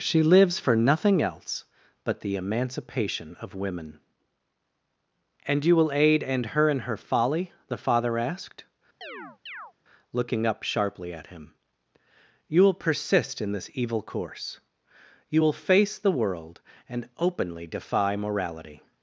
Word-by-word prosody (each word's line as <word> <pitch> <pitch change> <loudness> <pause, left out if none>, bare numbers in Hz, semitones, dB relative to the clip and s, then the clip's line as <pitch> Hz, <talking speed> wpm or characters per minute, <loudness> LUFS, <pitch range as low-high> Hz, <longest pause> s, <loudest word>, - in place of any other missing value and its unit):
She 160 -1 +3
lives 180 +2 +7
for 120 -9 +2
nothing 155 - +4
else - - -4 0.4
but - - -3
the 100 -1 -3
emancipation 110 - -4
of - - -11
women." 90 -6 -7 1.5
"And 145 0 0
you 170 +2 +6
will 160 -2 +4
aid 150 +2 +4
and 130 -3 -2
her 150 +5 +3
in 140 - 0
her 115 -4 -5
folly?" 155 - -1 0.2
the 125 - -5
father 120 0 +1
asked, 125 +11 -5 1.5
looking 120 -2 -1
up 110 - -1
sharply 95 -4 -2
at 80 - -12
him. 80 -3 -17 1.0
"You 170 +4 +5
will 195 -1 +7
persist 160 - 0
in 100 -1 -3
this 100 -3 -6
evil 115 -4 -2
course? - - -8 0.7
You 160 +1 +3
will 155 -1 +4
face 200 +6 +3
the 200 -2 +2
world 90 - -4 0.3
and 120 0 -7
openly 90 - -2
defy 100 +4 -1
morality?" 85 -8 -5
120 Hz, 135 wpm, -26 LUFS, 100-155 Hz, 1.5 s, lives